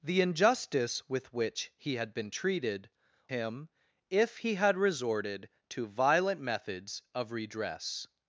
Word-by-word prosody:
The 180 +5 +4
injustice 180 - +3
with 130 -1 -3
which 115 -2 -2
he 145 -4 -3
had 115 -3 -4
been 105 -2 -5
treated 145 - -1 0.4
him 125 +3 -4 0.4
if 225 +4 +3
he 225 -3 0
had 200 0 +5
resorted 120 - 0 0.2
to 120 - -4
violent 150 - +4
methods 105 -6 -5
of 125 -2 -4
redress. 110 -1 -5
130 Hz, 130 wpm, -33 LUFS, 110-185 Hz, 0.4 s, had